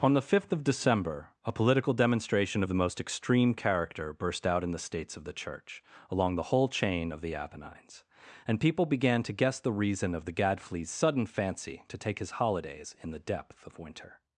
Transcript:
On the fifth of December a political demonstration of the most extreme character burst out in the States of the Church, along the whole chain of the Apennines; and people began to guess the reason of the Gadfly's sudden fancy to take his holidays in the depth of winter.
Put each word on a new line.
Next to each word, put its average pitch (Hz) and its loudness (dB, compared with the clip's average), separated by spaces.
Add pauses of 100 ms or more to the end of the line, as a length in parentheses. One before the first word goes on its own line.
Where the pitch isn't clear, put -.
On 139 6
the 135 4
fifth - 2
of 160 -2
December 101 2 (100)
a - -2
political 127 4
demonstration 113 2
of 92 2
the 92 2
most 90 0
extreme 123 2
character 85 -2
burst 87 -2
out 87 2
in 87 -2
the 85 -4
States - -8
of 76 -14
the 76 -10
Church, - -12 (260)
along 92 2
the 85 0
whole 131 4
chain 87 -2
of 76 -10
the 82 -6
Apennines; 76 -12 (420)
and 110 0
people 160 4
began 123 2
to - -6
guess 131 0
the 120 0
reason 101 0
of 80 -4
the 87 -6
Gadfly's 95 0
sudden 143 2
fancy 92 -4
to - -10
take 104 -4
his - -6
holidays 78 -2
in 82 -6
the 78 -8
depth - -8
of - -18
winter. - -16 (160)